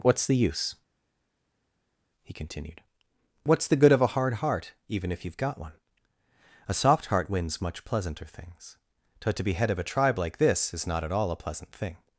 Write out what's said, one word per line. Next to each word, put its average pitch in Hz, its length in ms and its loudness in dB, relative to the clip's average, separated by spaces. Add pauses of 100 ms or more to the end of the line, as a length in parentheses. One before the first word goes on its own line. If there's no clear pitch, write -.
"What's - 240 4
the 135 100 2
use?" 107 400 0 (1500)
he - 100 -18
continued. 78 500 -12 (640)
"What's 156 240 2
the 156 80 4
good 139 160 8
of 127 100 6
a 123 60 4
hard 131 280 -2
heart, 113 380 -4 (140)
even 92 240 -4
if - 120 -6
you've 85 140 -8
got 135 200 -4
one? 80 160 -14 (960)
A 101 60 -4
soft 143 340 4
heart 92 220 0
wins 90 320 -2
much - 240 -6
pleasanter 90 400 -4
things; - 520 -18 (420)
but 107 160 -2
to 95 80 -4
be 95 100 0
head 107 160 0
of 90 100 0
a 87 40 -4
tribe 135 340 0
like 85 200 -4
this - 360 0
is 85 140 -6
not 82 160 -2
at 80 80 -6
all 98 200 0
a 80 40 -2
pleasant - 360 -10
thing. 90 260 -10 (200)